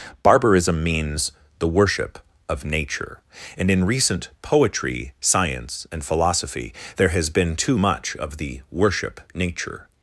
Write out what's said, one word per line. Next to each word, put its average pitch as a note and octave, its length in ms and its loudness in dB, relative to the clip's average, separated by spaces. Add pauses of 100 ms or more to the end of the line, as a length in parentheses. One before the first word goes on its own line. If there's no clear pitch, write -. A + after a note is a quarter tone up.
(240)
Barbarism F#2 600 6
means D#2 480 -2 (280)
the - 80 0
worship G2 520 0 (300)
of D#2+ 160 -6
Nature; - 560 -6 (340)
and F#2 140 0
in F#2 160 4
recent G#2+ 440 0 (120)
poetry, B1+ 800 0
science, C2+ 720 -2
and D#2+ 120 -8
philosophy D#2+ 720 -2 (240)
there F#2 120 4
has E2 200 0
been E2 260 0
too C3 220 0
much F#2+ 400 0
of D2+ 220 -8
the C2+ 240 -8 (100)
worship F#2 480 0 (160)
Nature. - 540 -6 (140)